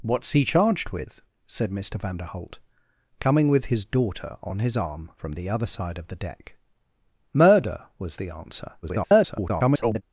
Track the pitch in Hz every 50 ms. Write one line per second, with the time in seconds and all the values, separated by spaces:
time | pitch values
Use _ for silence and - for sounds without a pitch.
0 | - 110 120 127 - - - 147 131 - - 170 202 226 208 - - - - 85
1 | 73 - - - _ _ _ _ _ - - - 117 98 98 98 98 - - 104
2 | - 98 90 85 85 85 - 90 - - - - _ _ _ _ _ _ _ _
3 | _ _ _ _ - 131 143 151 151 143 143 139 131 - 120 110 98 _ - 127
4 | 123 101 87 - - - - - - 101 92 101 113 123 110 120 92 76 76 80
5 | 80 - _ _ - 78 73 85 87 92 107 110 113 - - - 92 87 85 85
6 | 80 - 95 - 101 85 - _ - - - _ _ _ _ _ _ _ _ _
7 | _ _ _ _ _ _ - 135 160 185 208 196 - 90 - - - _ _ _
8 | 98 82 - - 98 87 80 80 - - - - - - - - - 85 90 110
9 | 92 - 202 220 190 - - - 95 85 95 - 123 127 143 - - 120 107 104
10 | - _